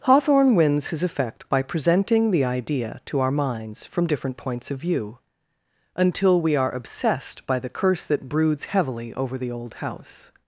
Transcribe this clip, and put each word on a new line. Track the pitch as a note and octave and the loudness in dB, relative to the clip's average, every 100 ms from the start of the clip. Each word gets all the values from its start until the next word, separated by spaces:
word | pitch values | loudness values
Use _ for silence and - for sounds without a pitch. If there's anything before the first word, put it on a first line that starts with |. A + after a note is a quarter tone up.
Hawthorne | - C4+ D4 C#4 C4+ | 6 4 6 4 6
wins | G3+ D#3 D3 - | 4 4 2 -2
his | D3+ | -4
effect | F3 - A#2+ _ - | -2 -2 -4 _ -2
by | C3+ | -2
presenting | C3 E3 D3+ F3+ G3+ A3+ A3+ | 0 0 2 2 4 2 4
the | F3 | 2
idea | B2+ B2+ A#2 C#3+ A2+ B2 | 2 -2 -2 -2 -2 -8
to | - C#3 | -4 0
our | C3 | 0
minds | C#3+ C#3 A2+ A2 G#2+ | 0 0 -2 -6 -10
from | - - E3+ | -6 -2 0
different | D3 C3 | 0 -2
points | B2 C3+ B2 - | -6 -6 -6 -6
of | C3+ | -6
view, | E3 D#3 G#2 B2 _ _ _ _ _ _ _ | -2 -2 -4 -12 _ _ _ _ _ _ _
until | - F#3 - F#3+ F3+ | 0 0 4 4 4
we | D#3+ | 4
are | D3 C3 | 2 0
obsessed | B2+ A#2 - A#3 C#3 - - | -2 -8 -2 0 0 -6 -12
by | - B2+ | -2 -2
the | B2 | -2
curse | - F#3+ F3+ | 0 0 0
that | - D3 C3 | 0 -2 0
broods | D3 D#3+ D3 - | 0 2 0 -2
heavily | G3+ C3+ A#2 A#2 | -2 0 -4 -8
over | - C3 B2+ | -4 -4 -4
the | B2+ | -4
old | A#2+ A#2 | -6 -10
house. | - C3+ - - - - _ | -8 -8 -8 -14 -20 -20 _